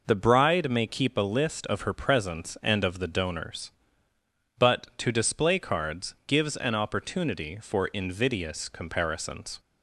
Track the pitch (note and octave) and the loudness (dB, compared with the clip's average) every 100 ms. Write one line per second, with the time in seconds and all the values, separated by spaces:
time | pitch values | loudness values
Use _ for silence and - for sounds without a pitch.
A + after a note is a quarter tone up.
0 | - G#2 A2 B2+ D3 F3 D3 A#2+ A2+ - | 0 2 6 8 6 4 2 0 0 0
1 | C3 - G2+ A#2 D#3 - - G2+ - - | 0 2 0 0 -2 -4 -4 -2 -2 -2
2 | - C3+ F#2+ E2 - - A2 G#2+ F#2+ F2+ | 2 2 2 -6 -10 -6 0 2 2 0
3 | F2+ F#2+ F#2 E2+ - - - _ _ _ | -2 0 -2 -4 -8 -12 -16 _ _ _
4 | _ _ _ _ _ _ B2 A#2+ - - | _ _ _ _ _ _ 4 4 -4 -4
5 | - A2+ G#2+ - D#3 F#3 - F2+ D#2 E2+ | 0 2 0 2 2 2 0 -2 -2 -6
6 | - - - C#3+ D3+ - B2+ A2 G#2+ G#2 | -10 -12 0 0 0 -4 -2 0 0 -4
7 | - F#3+ D#3+ F2 D2+ D#2+ - G2+ F2+ G2+ | -4 -4 -2 -4 -8 -10 -2 0 0 -2
8 | F#2 F2+ C3 G#2+ D#2+ - - - E2+ - | -6 0 0 0 -4 -6 -10 -10 -4 -2
9 | E2 D#2 - - - - _ _ | 0 -2 -8 -10 -12 -16 _ _